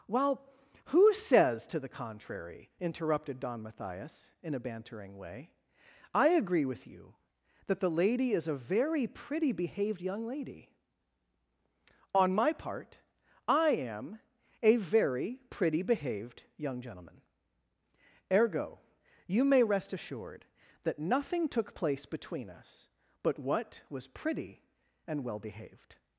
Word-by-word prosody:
Well! 275 +4 +1 0.4
Who 390 +9 +8
says 245 - +5
to 160 - -3
the 135 -2 -10
contrary? 110 -9 -10
interrupted 155 -5 -2
Don 120 -2 -6
Matthias 110 - -11
in 160 -5 -4
a - - -3
bantering 115 -4 -10
way. 120 - -13 0.6
I 300 - +7
agree 180 - +3
with 130 -2 -6
you, - - -19 0.5
that 195 -1 0
the 185 -3 +1
lady 230 +10 +2
is 165 -6 0
a 155 - 0
very 240 - +1
pretty 295 +5 -2
behaved 200 0 -3
young 195 +5 -4
lady. 265 +4 -9 1.4
On 185 -1 +6
my 225 +9 +4
part, - - -9 0.5
I 315 +1 +6
am 130 - -3 0.4
a 220 +1 +9
very 220 - +1
pretty 165 -3 +1
behaved 125 - -2
young 135 -4 -5
gentleman. 90 - -15 1.1
Ergo, 215 +4 +3 0.5
you 215 +9 +3
may 270 -3 +7
rest 200 -4 0
assured 190 - -9 0.4
that - - -2
nothing 280 - 0
took 230 -7 -3
place 140 -4 -2
between - - -8
us - - -19 0.3
but - - +1
what - - -3
was 135 -2 -9
pretty 315 - -6 0.4
and 150 -6 -4
well 105 -3 -5
behaved. 110 0 -14
175 Hz, 130 wpm, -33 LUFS, -, 1.4 s, a